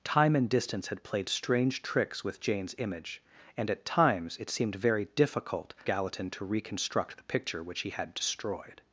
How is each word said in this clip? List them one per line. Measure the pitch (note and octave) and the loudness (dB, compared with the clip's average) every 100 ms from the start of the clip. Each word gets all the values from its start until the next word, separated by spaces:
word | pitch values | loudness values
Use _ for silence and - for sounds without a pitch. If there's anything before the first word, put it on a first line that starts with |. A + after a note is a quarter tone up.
Time | - D3 D3+ | 2 6 6
and | D3+ A#2 | 6 4
distance | B2 - G#2 - | 2 2 -6 -6
had | G2 | -8
played | - G#2 F#2 | -2 -2 -2
strange | - - B2 B2+ - | -4 2 2 4 0
tricks | - C3+ - - | 0 0 0 -2
with | B2+ - | -6 -2
Jane's | - G2+ F#2 - | -2 0 -4 -4
image | A2 E2+ D#2+ - _ - - | -4 -4 -8 -14 _ -20 -12
and | - G#2+ | -4 -2
at | G2 | -2
times | - - D#3 F#2+ E2+ - | 0 4 6 4 -4 -8
it | A2+ | -8
seemed | - A2+ | 0 0
very | G2 A#2 G#2+ G2 | 2 2 2 0
difficult | - C#3+ A#2 - F2 - - | 2 4 2 -4 -6 -6 -6
Gallatin | - G2 F#2+ - F#2 | -2 0 -2 -4 -6
to | - | -6
reconstruct | F#2+ G#2+ - G2+ - A2 F#2 - | -2 -2 -2 -6 -2 -2 -2 -10
the | |
picture | - C3 - E2 | -4 -4 -4 -8
which | E2 F2 | -8 -6
he | G2+ | -6
had | - D#2+ | -6 -6
destroyed. | - - - G#2+ F2+ - - _ | -4 -6 -4 -6 -6 -8 -20 _